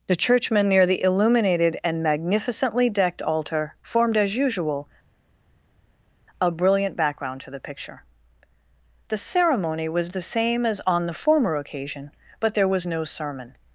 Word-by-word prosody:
The 185 - +2
churchmen 220 0 +3
near 190 -2 +5
the 185 0 0
illuminated 185 -4 +2
and 165 -1 -2
magnificently 215 - 0
decked 190 -5 -1
altar 155 -1 -3
formed, 230 -1 +1
as 205 -1 +1
usual, 170 - -2 1.5
a 180 - +2
brilliant 190 +2 +1
background 135 -3 -3
to - - -15
the 140 - -10
picture. - - -12 1.1
The 215 - -2
ceremony 195 - +2
was 175 +1 -2
the 190 -1 -4
same 235 +4 +2
as 220 -4 0
on 175 -2 +1
the 170 -1 -7
former 275 - +2
occasion, 145 0 -9 0.3
but 225 -1 0
there 195 -2 +2
was 185 -2 0
no 165 -2 -3
sermon. 145 -4 -6
185 Hz, 145 wpm, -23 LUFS, 160-215 Hz, 1.5 s, near